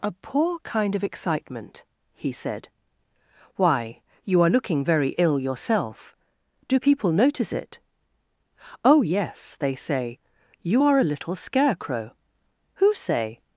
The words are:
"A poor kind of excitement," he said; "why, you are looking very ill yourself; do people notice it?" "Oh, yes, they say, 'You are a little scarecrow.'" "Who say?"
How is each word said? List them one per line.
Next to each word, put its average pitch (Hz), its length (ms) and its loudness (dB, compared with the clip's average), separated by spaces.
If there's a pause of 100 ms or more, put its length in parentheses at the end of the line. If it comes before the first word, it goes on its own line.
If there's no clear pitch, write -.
"A 208 80 -4
poor 320 480 -2
kind 208 360 -2
of 190 80 -2
excitement," - 800 -6 (300)
he - 180 -6
said; 117 380 -8 (840)
"why, 127 460 0 (220)
you 180 180 4
are 170 80 6
looking 175 340 0
very 147 340 2
ill 160 220 2
yourself; 131 760 -4 (520)
do 269 120 2
people 277 320 2
notice 220 420 0
it?" - 260 -8 (1040)
"Oh, 285 180 8
yes, 175 580 -4
they 139 160 -2
say, 127 440 -4 (420)
'You 226 220 2
are 285 180 4
a 247 40 4
little 156 320 -2
scarecrow.'" 180 760 -2 (640)
"Who 403 180 4
say?" 113 460 -4 (160)